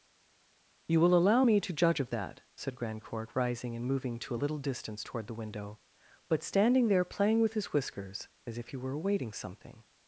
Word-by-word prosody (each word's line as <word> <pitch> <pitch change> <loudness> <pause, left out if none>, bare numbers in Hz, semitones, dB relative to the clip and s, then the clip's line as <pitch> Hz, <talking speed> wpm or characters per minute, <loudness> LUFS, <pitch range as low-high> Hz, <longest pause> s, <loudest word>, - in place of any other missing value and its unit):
"You 165 0 +4
will 175 +2 +7
allow 210 +9 +6
me 215 -5 +6
to 180 -2 -5
judge 165 0 +3
of 130 - -3
that," - - -5 0.2
said 135 - -5
Grandcourt, 110 -1 -7
rising 125 -1 -1
and 120 - -5
moving 130 -2 -2
to 120 - -4
a 115 - -3
little 150 +1 -1
distance 125 -6 -5
toward 115 -3 -7
the 115 - -8
window, 105 -1 -8 0.5
but 160 -1 +1
standing 235 +8 +4
there 185 -4 +4
playing 210 +5 +2
with 225 0 +2
his 205 -1 -3
whiskers 100 -8 -3 0.2
as 115 -1 -7
if 120 - -8
he 135 - -8
were 130 +1 -5
awaiting 155 - -1
something. 105 -3 -11
135 Hz, 195 wpm, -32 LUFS, 115-180 Hz, 0.5 s, will